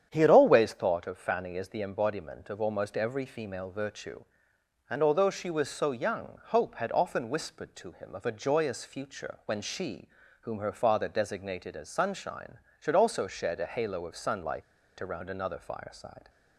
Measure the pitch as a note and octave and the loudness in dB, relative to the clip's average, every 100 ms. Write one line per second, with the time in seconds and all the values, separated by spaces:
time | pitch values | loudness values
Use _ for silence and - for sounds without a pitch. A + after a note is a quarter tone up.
0 | _ D#3 D3+ G3+ C4+ B2+ G#2+ - G2+ F2 | _ 4 10 10 12 8 6 2 0 0
1 | G2+ F2+ - F#2 F#2 F2+ F#2+ A2 G2 G2 | -2 -6 -4 -2 -4 -8 -6 -6 -6 0
2 | G#2+ G#2 D2 B1 - G#2 G#2+ G#2 G2+ - | 0 -2 -12 -16 -10 -4 -2 -2 -4 -2
3 | A2+ C3+ C3 - G#2+ F#2+ F#2+ G2 G#2 - | -4 -4 -8 -10 -8 -8 -8 -4 -6 -6
4 | F2 A#1+ - _ _ _ _ _ _ B2 | -12 -14 -18 _ _ _ _ _ _ 2
5 | D3+ D3+ G3 F3+ F#3 D#3 C3+ - D3+ A#2 | 4 4 2 0 -4 -2 -2 0 -2 0
6 | F3+ G3+ D#2+ - - A#3 G#3+ - A#2 B2+ | -4 -4 -10 -16 0 2 2 -4 0 0
7 | F3 F3+ A#2 D#3 - - E2 - F2+ - | 2 -2 -2 -4 -6 -12 -14 -12 -16 -14
8 | - F#2 A#2+ G#2+ C3+ D3+ D3+ A2 - C3+ | -14 -6 -4 -2 2 2 2 -4 -10 -12
9 | C3+ - - - - G#2+ - - F3 F2 | -12 -10 -10 -10 -6 -4 -4 -6 -6 -6
10 | - _ - _ - G#2+ G#2 - A#2 G#2+ | -14 _ -20 _ -8 -4 -4 2 4 4
11 | F#2 G#2+ G#2 G2+ G2 F2+ F#2 D#2+ D2+ - | 2 -2 -2 -4 -6 -8 -8 -12 -6 0
12 | F#3+ F#3+ - - - - _ _ - D#3+ | 0 -2 -8 -12 -14 -18 _ _ 2 4
13 | A3+ - G2 - F2+ E2+ E2+ - A2 F#2 | 4 2 -4 -4 -4 -2 -4 -4 -4 -4
14 | E2+ - - G#2 D#2+ B1+ _ _ _ - | -8 -6 -4 -4 -4 -6 _ _ _ -12
15 | F#2+ F2 F#2 F#2+ F#2+ E2+ - - - - | -8 -8 -8 -6 -6 -6 -10 -12 -12 -16
16 | - - - _ _ | -18 -20 -20 _ _